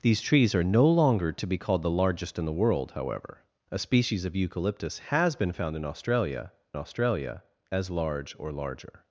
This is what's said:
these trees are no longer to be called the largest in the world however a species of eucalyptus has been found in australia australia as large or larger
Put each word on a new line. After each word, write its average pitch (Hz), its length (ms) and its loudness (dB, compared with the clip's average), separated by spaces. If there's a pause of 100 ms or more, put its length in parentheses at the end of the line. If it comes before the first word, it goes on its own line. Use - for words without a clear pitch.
these 113 200 4
trees 131 340 4
are 87 80 4
no 110 240 6
longer 131 440 4
to - 140 -6
be 90 140 -2
called 90 240 0
the 85 60 2
largest 90 500 0
in 82 60 -2
the 78 60 -2
world 82 440 0
however 65 480 -8 (260)
a 92 80 -6
species 110 480 0
of 87 100 -6
eucalyptus 92 640 -2 (120)
has 160 260 0
been 90 160 -2
found 80 240 -4
in 78 100 -6
australia 76 680 -4 (240)
australia 73 680 -4 (300)
as 95 180 -2
large 78 480 -4
or 76 140 -8
larger 69 480 -8 (120)